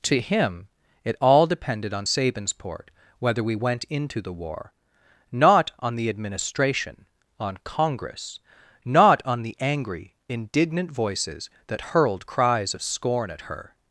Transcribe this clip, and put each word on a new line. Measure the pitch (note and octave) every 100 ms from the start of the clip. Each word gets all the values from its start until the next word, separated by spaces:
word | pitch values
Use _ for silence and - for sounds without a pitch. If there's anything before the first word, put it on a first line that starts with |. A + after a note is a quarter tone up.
To | - C3+
him | A#2 G#3+ B2+ F2 G2 _ _ _
it | A2+ -
all | C3 C#3+ E3
depended | B2+ - G#2+ G#2
on | G2+
Sabinsport | G2+ - C3 A#2 G2+ - G2 D#2+ - _ _ _
whether | B2 A2+
we | A2+ A2
went | B2 A#2+ -
into | D3 D3 A2+
the | F#2
war | F2 E2 D#2 - _ _ _ _ _ _
not | B2 D#3+ G3+ - _
on | B2 A#2
the | A#2
Administration, | G#2 G#2 G2 - - C3+ C3+ - - _ _ _ _
on | G#2 F#2+
Congress, | - - D#3+ B2 C#2 - - - _ _ _ _
not | A#2+ D3 G#3 D3 C3
on | A#2+
the | A#2 -
angry, | C3 D3 A2+ E2+ - _ -
indignant | A#2 A2 D3 E3 E3 F3+
voices | B2+ G#2+ F#2+ - - - _ -
that | G#2+
hurled | - E3+ C3+ F#2+ -
cries | - B2 A#2 G2
of | D2+
scorn | - - B2 B2 G#2
at | D#2
her. | - D2 - _ _